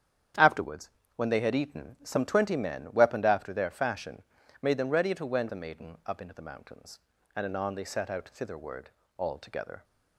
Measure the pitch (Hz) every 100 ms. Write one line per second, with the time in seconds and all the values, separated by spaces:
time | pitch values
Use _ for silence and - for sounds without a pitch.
0 | _ _ _ - 156 - 73 76 - _
1 | _ - 117 113 113 131 147 - 67 127
2 | - 139 127 208 208 160 95 67 80 104
3 | 117 113 107 101 - 98 90 - 127 104
4 | - 62 - _ _ - 139 135 131 156
5 | 190 185 139 123 113 101 80 82 82 -
6 | - 98 90 - 80 71 - - - -
7 | _ _ _ - 101 95 98 98 95 -
8 | 98 92 - - 110 80 73 65 - _
9 | _ - 87 69 - 69 50 - _ _
10 | _